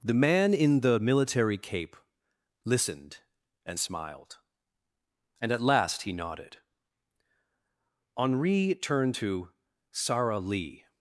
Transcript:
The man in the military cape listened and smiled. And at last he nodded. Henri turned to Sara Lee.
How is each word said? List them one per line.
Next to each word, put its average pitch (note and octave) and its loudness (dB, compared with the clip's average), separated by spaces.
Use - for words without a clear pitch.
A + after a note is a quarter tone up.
The A#2 0
man F3+ 4
in D3 4
the A#2+ 4
military A#2+ 2
cape F2 -8
listened D2+ -2
and F2 -8
smiled. D#2 -8
And A#2 -2
at A#2 0
last B2 2
he F#2+ -6
nodded. E2 -10
Henri E3+ 0
turned C3 0
to F#2 -4
Sara A#2+ -2
Lee. F#2 -4